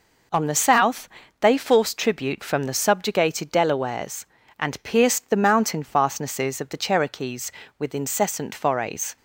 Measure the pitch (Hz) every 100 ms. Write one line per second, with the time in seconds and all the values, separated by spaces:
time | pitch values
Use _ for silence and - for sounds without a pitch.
0 | _ _ _ 165 151 147 - 247 202 -
1 | - - - _ 208 269 - 233 208 -
2 | - - 131 143 - 147 135 131 - 196
3 | 208 196 160 - 151 175 165 139 127 117
4 | - - - _ _ - 151 - - 226
5 | 240 - _ 202 202 220 220 160 143 143
6 | 139 - 143 - 135 131 139 - - 190
7 | 143 - 131 123 - - - _ 143 143
8 | 139 - 202 - 143 - 147 127 110 -
9 | - -